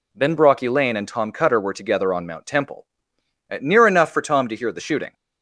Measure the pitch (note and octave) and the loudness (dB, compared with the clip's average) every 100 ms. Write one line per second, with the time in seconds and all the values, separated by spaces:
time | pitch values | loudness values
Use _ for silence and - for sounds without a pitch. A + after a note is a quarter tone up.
0 | _ G2 C#3 D#3 D3+ C3 B2 C3+ C3 G#2+ | _ -2 -2 4 4 4 0 0 0 -2
1 | G2+ A#2+ A2 - D#3+ A#2 G2 F#2+ G2+ G2 | -6 -6 -6 -2 2 2 0 -6 -2 0
2 | F#2+ F2+ E2+ D#2+ - C#3+ C#3 - _ _ | 0 -2 -6 -14 -4 -4 -4 -14 _ _
3 | _ _ _ _ _ G2 C#3 G#3+ A3+ F3+ | _ _ _ _ _ -8 2 4 6 4
4 | D#3 D3+ - C#3+ B2 A2 A#2 F2 - D3 | 2 -2 0 -2 0 -4 -6 -6 -4 -4
5 | - _ _ _ | -4 _ _ _